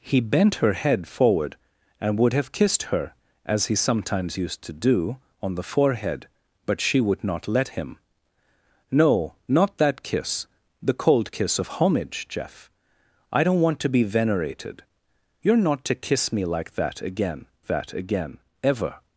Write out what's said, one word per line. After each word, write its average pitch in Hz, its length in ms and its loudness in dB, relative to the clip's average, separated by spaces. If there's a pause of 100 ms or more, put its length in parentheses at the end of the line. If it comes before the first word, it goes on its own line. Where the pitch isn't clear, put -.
He - 180 2
bent 147 360 2
her 107 180 2
head 101 340 -2
forward 92 500 2 (440)
and 104 160 -2
would 120 160 4
have 135 180 -2
kissed - 400 0
her, 78 220 -2 (320)
as 107 220 0
he 110 80 0
sometimes 101 640 -2
used 90 260 -6
to - 100 -12
do, 104 440 0 (240)
on 95 120 -4
the 90 160 -6
forehead, 107 580 0 (380)
but 104 160 -2
she - 180 0
would 104 240 0
not 87 240 -4
let 123 320 -2
him. 67 200 -10 (920)
"No, 131 460 2 (120)
not 165 300 2
that 147 240 0
kiss, - 460 -4 (340)
the 123 140 0
cold 123 360 4
kiss - 280 -2
of - 200 -6
homage, 156 480 0
Jeff. - 440 -12 (600)
I 143 120 2
don't 180 180 2
want 160 200 2
to 135 80 0
be 127 120 4
venerated. 101 840 -2 (600)
You're 220 200 4
not 147 220 0
to 127 100 0
kiss - 380 -2
me 101 120 0
like 85 280 -4
that - 300 -4
again 92 420 -4 (200)
that - 300 -4
again, 90 420 -4 (240)
ever. 117 340 -2 (200)